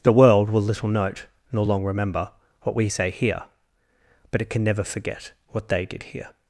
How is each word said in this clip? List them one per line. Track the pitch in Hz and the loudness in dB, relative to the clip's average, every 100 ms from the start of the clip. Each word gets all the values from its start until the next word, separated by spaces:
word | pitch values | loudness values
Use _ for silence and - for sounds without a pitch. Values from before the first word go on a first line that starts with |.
The | 123 | 6
world | 113 131 101 104 | 8 8 6 4
will | 110 | 0
little | 104 104 110 | 0 -2 -2
note, | 107 98 - - _ _ | -2 -2 -6 -18 _ _
nor | 110 | -2
long | 104 98 | 0 0
remember, | 98 101 101 87 87 _ _ _ | -2 -2 -2 -4 -6 _ _ _
what | - | -4
we | 117 107 | -2 -2
say | - 110 | -2 -4
here | - 117 85 - _ _ _ _ _ _ _ _ | -2 -2 -2 -10 _ _ _ _ _ _ _ _
but | 113 | -4
it | 110 | -2
can | 117 | 0
never | 107 101 | 0 0
forget | 98 107 - - - _ _ | -4 -6 -8 -10 -18 _ _
what | 113 - | -10 -4
they | 92 90 | -4 -4
did | - | -12
here. | - - - _ | -12 -14 -14 _